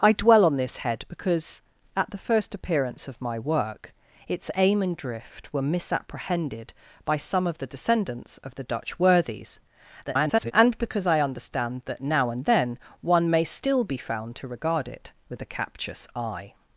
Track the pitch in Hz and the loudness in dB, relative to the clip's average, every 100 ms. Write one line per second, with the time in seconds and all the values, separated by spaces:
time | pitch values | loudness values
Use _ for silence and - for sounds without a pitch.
0 | 208 220 214 226 180 139 127 - 127 117 | 4 6 8 8 8 4 -2 -2 -4 -4
1 | - - 190 170 - - _ _ _ - | -8 -6 0 0 0 -4 _ _ _ -4
2 | - 196 - 226 - 190 - 156 131 - | -4 -6 0 2 2 -6 0 0 0 -4
3 | - 123 123 117 127 156 107 107 - _ | -8 -6 -4 -4 0 0 0 -6 -18 _
4 | _ _ - 175 - 190 190 208 190 170 | _ _ -6 -4 -2 2 4 4 0 -4
5 | 131 110 - - - 139 135 175 - - | -6 -8 -10 -20 -6 -2 0 -2 -2 -4
6 | - - - 175 156 117 113 - - - | -6 -12 -4 -4 -4 -8 -14 -18 -20 -10
7 | - 156 - 185 180 160 135 - - 233 | -4 -2 0 0 -2 -4 -6 -2 0 0
8 | 190 120 - - 131 - 127 117 - - | 0 -6 -8 -10 -10 -10 -6 -6 -6 2
9 | 185 180 165 110 107 - _ _ - - | 4 4 2 -6 -6 -8 _ _ -20 -14
10 | - - - 220 233 214 240 226 233 208 | -4 -2 2 0 2 4 4 2 -4 -2
11 | 185 156 143 127 - 135 120 127 - 123 | 2 2 2 -2 -6 -4 -4 -6 -8 -6
12 | 139 156 123 120 151 214 123 120 - - | 0 0 0 0 2 2 2 -4 -14 -10
13 | 165 175 170 165 165 - 269 269 202 131 | 2 2 4 2 2 0 0 0 0 -4
14 | - 113 113 117 127 120 156 165 123 110 | -4 -6 -6 -10 -10 -4 -2 -2 -4 -12
15 | - _ _ 123 - - 110 - - - | -16 _ _ -12 -10 -8 -8 -8 -8 -6
16 | - 123 117 92 98 _ _ | -6 -4 -6 -6 -12 _ _